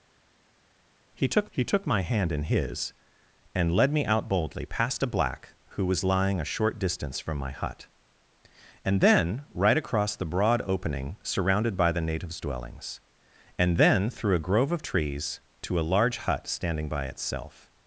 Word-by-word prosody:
He - - +1
took 210 -1 +1
he 125 - 0
took 200 +8 0
my 105 -4 +2
hand 95 -1 0
in 75 -1 -2
his 75 - -1 0.6
and 85 -1 +2
led 135 +9 +5
me 150 -1 +1
out 110 0 +1
boldly 90 -5 -2
past - - -1
a - - +2
black - - -2 0.2
who 95 - -1
was 90 -2 +1
lying 95 0 +2
a 75 -3 -3
short 110 0 0
distance 90 -8 -2
from 80 -2 -5
my 70 -1 -5
hut, 70 - -7 1.0
and 95 0 +2
then 95 - +5
right - - +4
across 105 -8 0
the - - -4
broad 105 +8 +2
opening 80 -5 -3
surrounded 95 +2 +1
by 85 -2 +4
the 85 -1 -2
natives' 80 +1 -4
dwellings, 60 -4 -7 0.6
and 90 -1 +3
then 105 +3 +6
through 105 -6 0
a 80 - -2
grove 115 - +3
of 170 -3 -1
trees 75 -4 -2 0.2
to 90 - -1
a 80 +1 -1
large 115 +6 +3
hut - - -2
standing 80 -3 -2
by 70 -2 -3
itself. 65 - -7
95 Hz, 170 wpm, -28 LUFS, 80-105 Hz, 1.0 s, then